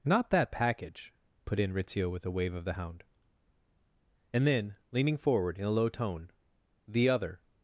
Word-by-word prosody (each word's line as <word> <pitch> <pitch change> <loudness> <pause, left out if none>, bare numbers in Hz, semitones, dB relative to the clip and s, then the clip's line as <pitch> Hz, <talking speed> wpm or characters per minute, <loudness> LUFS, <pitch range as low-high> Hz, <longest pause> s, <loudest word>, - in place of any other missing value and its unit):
"Not 235 +1 +4
that 180 -5 +4
package," 120 -8 -2 0.3
put 105 - -2
in 100 -2 +1
Rizzio 95 -1 -2
with 90 -1 -7
a 90 - -2
wave 90 0 -1
of 85 -1 -8
the 95 - -2
hound. 85 -2 -8 1.3
And 125 +4 +3
then, 105 -7 +2
leaning 145 +5 +2
forward, 90 - +1
in 100 - -7
a 105 - 0
low 115 +1 +3
tone, 90 -8 -5 0.6
"The 120 +4 +4
other." 95 -8 0
105 Hz, 175 wpm, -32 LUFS, 90-120 Hz, 1.3 s, Not